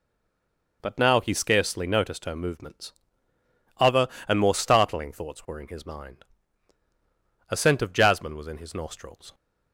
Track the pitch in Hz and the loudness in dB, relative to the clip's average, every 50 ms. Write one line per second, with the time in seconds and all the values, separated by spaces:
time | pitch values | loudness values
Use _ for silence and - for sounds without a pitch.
0 | _ _ _ _ _ _ _ _ _ _ _ _ _ _ _ _ - 101 - - | _ _ _ _ _ _ _ _ _ _ _ _ _ _ _ _ -10 -10 -2 2
1 | 123 127 127 120 - - 98 - - - 110 104 90 - - 92 90 87 101 110 | 4 4 4 4 2 0 -4 -4 0 2 2 2 2 0 -4 -6 -4 0 0 0
2 | 92 - 85 - - - 78 80 87 90 85 - - 76 - _ - - _ _ | 0 -2 -6 -10 -10 -10 -8 -6 -6 -8 -8 -8 -14 -18 -18 _ -20 -20 _ _
3 | _ _ _ _ _ _ _ _ _ _ _ _ _ _ _ - 127 131 123 131 | _ _ _ _ _ _ _ _ _ _ _ _ _ _ _ 4 4 4 6 4
4 | 127 - - - - - 104 104 104 101 95 - - - 123 113 104 - - 80 | 0 0 -4 -14 -2 0 2 4 4 4 2 2 2 4 4 4 4 2 0 -8
5 | 76 71 - - 85 76 69 - - - 78 76 71 - 90 78 73 85 78 73 | -8 -10 -10 -12 -12 -12 -12 -14 -14 -14 -12 -12 -12 -12 -14 -14 -12 -12 -14 -14
6 | 71 67 67 _ _ _ _ _ _ _ _ _ _ _ _ _ _ _ _ _ | -14 -16 -20 _ _ _ _ _ _ _ _ _ _ _ _ _ _ _ _ _
7 | _ _ _ _ _ _ _ _ _ _ 110 - - 156 147 127 117 95 90 - | _ _ _ _ _ _ _ _ _ _ -8 0 2 2 2 2 -2 -4 2 4
8 | 107 104 98 - - 78 78 76 76 80 80 78 85 80 - 92 80 78 - - | 4 4 4 2 -4 -12 -12 -10 -12 -12 -12 -12 -14 -12 -10 -10 -10 -10 -12 -16
9 | - 71 69 _ - - _ _ _ _ _ _ _ _ | -18 -20 -20 _ -20 -20 _ _ _ _ _ _ _ _